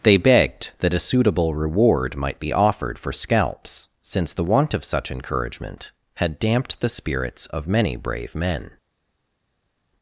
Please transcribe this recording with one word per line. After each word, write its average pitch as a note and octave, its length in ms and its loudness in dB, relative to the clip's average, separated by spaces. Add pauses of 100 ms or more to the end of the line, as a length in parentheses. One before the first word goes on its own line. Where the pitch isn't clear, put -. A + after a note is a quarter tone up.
They G#2 140 8
begged G2 600 2
that F2 160 2
a F2 40 2
suitable F2 540 2
reward D#2 640 2
might C#2 220 -4
be D2+ 140 -4
offered D#2 440 0
for - 160 -8
scalps, - 800 -2 (120)
since - 320 -2
the F2 120 -2
want B2 280 2
of E2+ 120 -4
such - 260 -4
encouragement A#1+ 800 -8 (240)
had E2 240 -2
"damped A#2 400 0
the A#2+ 100 -2
spirits C2 580 -4
of D2+ 200 -6
many F#2 300 0
brave A1+ 360 -6
men." D#2+ 380 -4 (1300)